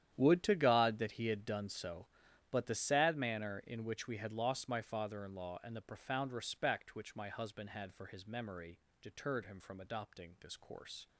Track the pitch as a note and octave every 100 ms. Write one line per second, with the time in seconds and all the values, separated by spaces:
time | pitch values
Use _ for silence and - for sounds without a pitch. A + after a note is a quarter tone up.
0 | _ - C3+ F3 - F#3+ C#3 A#2 A#2 A2
1 | A2 - A2+ G#2+ G#2 G#2 G2+ - F2+ E2
2 | - _ - _ _ B2+ A2+ A2 - C#3+
3 | D#3+ D#3 A#2+ A2 G#2 G2+ - A#2 A2+ A2
4 | - A2 A2 A2 A#2+ C3 - A#2 - A2
5 | G#2+ G#2 G2 F#2+ F2+ F2+ A#2 A2+ - G#2+
6 | - C3 C#3 A#2+ - - C#3+ A2 - A2+
7 | - - G2+ - A2+ - G#2 G#2+ G2 -
8 | F#2+ G2 G2 A#2 A2 F2+ E2 E2+ _ _
9 | G#2+ - C#3+ B2+ F#2+ G2 - F#2+ F#2+ A2
10 | G2+ - E2+ F2 - - - - - -
11 | -